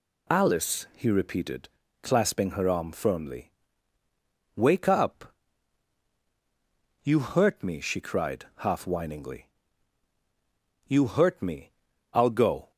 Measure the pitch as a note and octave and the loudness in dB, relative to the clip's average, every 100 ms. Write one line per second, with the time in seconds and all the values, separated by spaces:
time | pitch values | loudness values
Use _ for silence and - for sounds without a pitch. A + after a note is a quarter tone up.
0 | _ _ _ E3+ F#3+ E2+ - - - - | _ _ _ 2 2 0 -4 -8 -10 -4
1 | A#2 G2 F2+ F#2 D2+ B1+ - _ _ _ | 0 0 0 -6 -6 -10 -14 _ _ _
2 | - B2 G2+ - G2 G2+ F#2 F2 E2 - | 0 0 2 -2 -4 0 0 0 -4 -2
3 | A2 F2 D2 B1 - _ _ _ _ _ | -2 -2 -6 -12 -14 _ _ _ _ _
4 | _ _ _ _ _ - B2 F#3 - F#3+ | _ _ _ _ _ 2 4 4 2 2
5 | - _ - _ _ _ _ _ _ _ | 0 _ -20 _ _ _ _ _ _ _
6 | _ _ _ _ _ _ _ _ _ _ | _ _ _ _ _ _ _ _ _ _
7 | C#3 D#3 B2 F3 G3+ - F#2+ D2+ - F2+ | 0 0 2 2 2 0 -8 -6 -6 -8
8 | - G2 D2+ C2 - - G2 F2 - F2 | -4 -4 -2 -6 -14 -6 -4 -2 -4 -4
9 | E2 D2+ C2 B1+ _ _ _ _ _ _ | -4 -10 -12 -14 _ _ _ _ _ _
10 | _ _ _ _ _ _ _ _ _ C3+ | _ _ _ _ _ _ _ _ _ 2
11 | B2 F#2 F3+ - F#2 D#2 - _ _ _ | 2 4 2 2 -6 -6 -14 _ _ _
12 | _ A#2 B2 A2 G#2+ C2+ - | _ 2 2 4 2 2 -8